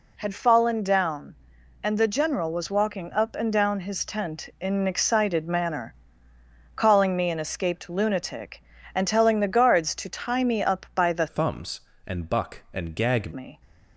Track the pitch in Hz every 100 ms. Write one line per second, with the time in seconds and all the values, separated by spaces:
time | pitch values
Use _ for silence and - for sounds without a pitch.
0 | _ - 208 196 247 233 233 226 190 190
1 | 175 147 139 - - - - - 214 214
2 | 220 233 320 247 160 170 165 202 208 208
3 | 170 202 226 - 226 208 202 202 180 190
4 | - 214 180 156 - _ 190 196 190 185
5 | - 220 214 170 160 175 170 147 117 -
6 | - _ - - - - - - 220 202
7 | 190 180 175 160 156 - 180 175 - 175
8 | 214 190 - 120 101 - _ - - 185
9 | 190 220 226 214 202 220 254 185 160 -
10 | 185 - - 247 254 220 - 185 - -
11 | 175 165 156 - 160 62 - - _ _
12 | - 90 82 113 92 - - - 85 80
13 | 117 123 85 78 131 - - - _